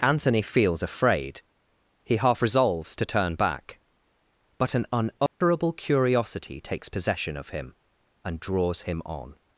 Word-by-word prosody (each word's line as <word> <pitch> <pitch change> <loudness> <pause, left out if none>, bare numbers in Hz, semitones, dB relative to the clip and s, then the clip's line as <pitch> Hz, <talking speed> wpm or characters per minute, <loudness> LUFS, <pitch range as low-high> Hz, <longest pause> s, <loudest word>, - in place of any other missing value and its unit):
Anthony 135 -4 +4
feels 100 -6 +2
afraid; 70 -1 0 0.6
he 115 - +1
half 125 +1 +2
resolves 120 -9 +3
to - - -1
turn 90 -5 0
back. - - -2 0.8
But 130 0 0
an 125 -3 0
unutterable 165 +8 +1
curiosity 130 -7 0
takes - - -5
possession 75 - -1
of 70 - -11
him, 65 - -9 0.5
and 80 - -7
draws 90 0 -1
him 85 -2 -5
on. 75 -3 -11
110 Hz, 130 wpm, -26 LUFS, 80-130 Hz, 0.8 s, Anthony